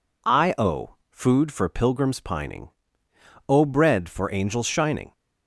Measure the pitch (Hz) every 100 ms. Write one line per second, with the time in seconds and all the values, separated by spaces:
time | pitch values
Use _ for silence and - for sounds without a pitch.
0 | _ _ 110 131 175 - 104 69 53 _
1 | _ - 127 127 151 - 92 - 120 131
2 | 135 127 - 80 69 50 - _ _ _
3 | _ _ - - - 139 151 135 160 107
4 | 85 - 95 98 98 120 117 - 156 117
5 | - _ _ _